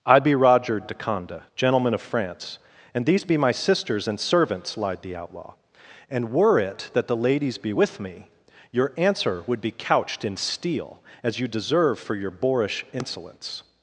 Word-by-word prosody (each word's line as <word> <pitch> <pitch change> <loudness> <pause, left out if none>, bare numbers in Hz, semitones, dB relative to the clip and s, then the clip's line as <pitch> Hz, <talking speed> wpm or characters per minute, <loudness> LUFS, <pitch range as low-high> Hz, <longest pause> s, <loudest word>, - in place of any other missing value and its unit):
"I - - +9
be 145 +1 +3
Roger 125 -4 +5
de - - -10
Conde, 100 -6 -6
gentleman 130 -2 +3
of - - -1
France, - - -5 0.4
and 120 0 -2
these 190 +5 +4
be 165 -2 +2
my 130 -4 +4
sisters 175 - 0
and 105 -2 -3
servants," 130 - +1
lied 100 -4 -4
the 95 -2 -10
outlaw, 85 0 -13 0.6
"and 120 -4 -3
were 195 - +5
it 95 +1 -5
that - - +1
the 120 - 0
ladies 130 +1 0
be 105 +1 -5
with 200 - +1
me, 95 -4 -12 0.4
your 130 +3 0
answer 190 - +1
would 120 -3 -2
be 115 - -3
couched - - 0
in 100 -4 -4
steel, - - -4 0.2
as - - -2
you 125 - -1
deserve 125 - +1
for 110 - -5
your 100 -1 -6
boorish 130 +8 -1
insolence." - - -8
120 Hz, 180 wpm, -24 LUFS, 105-140 Hz, 0.6 s, I